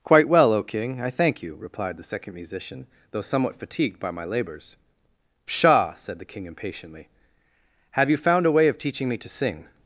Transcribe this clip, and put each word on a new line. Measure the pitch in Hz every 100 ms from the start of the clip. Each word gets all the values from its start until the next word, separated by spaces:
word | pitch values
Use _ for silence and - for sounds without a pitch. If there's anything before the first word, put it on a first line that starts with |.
"Quite | - 156 143
well, | 170 131
O | 107
King, | - 110 120 127
I | 123
thank | - 170 -
you," | 85
replied | 76 - - 95 85
the |
Second | - 107 -
Musician, | 87 82 95 - 65 - _ _
"though | 107
somewhat | - 135 127
fatigued | - - - 135 92
by | 92
my | 85
labors." | 85 117 90 76 - _ _ _ _ _ _ _
"Pshaw!" | - - 170 135 85
said | - - 87
the |
King | - 107
impatiently. | 90 80 101 - 85 78 78 _ _ _ _ _ _ _ _
"Have | - 139
you | 151
found | 170 175
a | 170
way | 156 156
of | 135
teaching | 143 - 131
me | 117
to | -
sing?" | - 131 78 - _